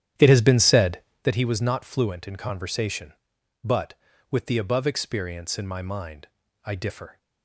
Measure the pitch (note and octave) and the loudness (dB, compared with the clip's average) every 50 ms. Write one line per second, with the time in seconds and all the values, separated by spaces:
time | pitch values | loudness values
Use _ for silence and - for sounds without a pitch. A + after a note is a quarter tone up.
0 | _ _ _ _ D3 C3 C3+ B2 A2 C3+ B2+ A#2+ - - - A#2+ G2 F2+ F2 - | _ _ _ _ 8 8 8 8 8 6 6 6 4 6 4 4 4 2 -2 -8
1 | _ _ _ _ _ C#3 A#2 A#2+ B2+ A#2 A#2 G2+ A#2 B2 B2 B2+ - - - C#3 | _ _ _ _ _ -2 -2 0 -2 -2 -2 -2 -2 -2 -2 -4 -8 -8 -2 -2
2 | B2 G2+ F2+ F2 - G2+ G2 F#2+ - G#2+ G2+ F2+ F#2 F2+ - - A2+ G2+ - - | -2 -2 -4 -8 -12 -14 -14 -10 -8 -8 -8 -8 -8 -8 -4 -4 -4 -4 -6 -10
3 | E2+ D2 _ _ _ _ _ _ _ _ _ _ - A2 B2+ G#2+ E2+ _ - _ | -14 -16 _ _ _ _ _ _ _ _ _ _ -4 -2 -2 -2 -2 _ -14 _
4 | _ _ _ _ _ _ - C3+ _ - B2 A2+ G2+ F#2 B2 C3 C3 D3 C#3 - | _ _ _ _ _ _ -4 -4 _ -2 -2 -2 0 0 -2 -2 -2 -2 -4 -4
5 | - _ - G#2+ F#2 F2 E2+ F2 F2 - - - G2+ F#2+ F#2+ F#2 F#2 F#2 G2+ G2+ | -8 _ -6 -6 -6 -6 -10 -10 -10 -10 -8 -8 -8 -8 -8 -8 -8 -8 -8 -8
6 | F2+ D#2+ D#2 D2 - _ _ _ _ _ _ _ _ G#2+ G2+ F#2 - G2 - - | -10 -12 -16 -18 -20 _ _ _ _ _ _ _ _ -10 -8 -6 -6 -8 -8 -10
7 | F#2 - - _ _ _ _ _ | -18 -20 -20 _ _ _ _ _